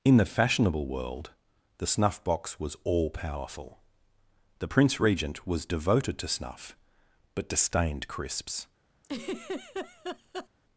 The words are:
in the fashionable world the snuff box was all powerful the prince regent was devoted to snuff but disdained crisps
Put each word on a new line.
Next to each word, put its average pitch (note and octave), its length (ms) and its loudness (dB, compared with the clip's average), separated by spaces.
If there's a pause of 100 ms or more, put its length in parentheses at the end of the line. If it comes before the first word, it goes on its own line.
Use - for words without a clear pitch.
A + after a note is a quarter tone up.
in C3+ 140 8
the G2+ 80 8
fashionable F2+ 600 2
world B1+ 420 -6 (480)
the - 80 -6
snuff - 380 0
box - 360 -2
was D2+ 260 -6
all E2+ 260 2
powerful D2 720 -10 (760)
the E2+ 100 -6
prince C3+ 320 4
regent E2 480 0
was E2+ 180 0
devoted F2+ 540 0
to D#2+ 100 -8
snuff - 480 -10 (560)
but - 160 -6
disdained D2+ 580 0
crisps - 600 -10 (2000)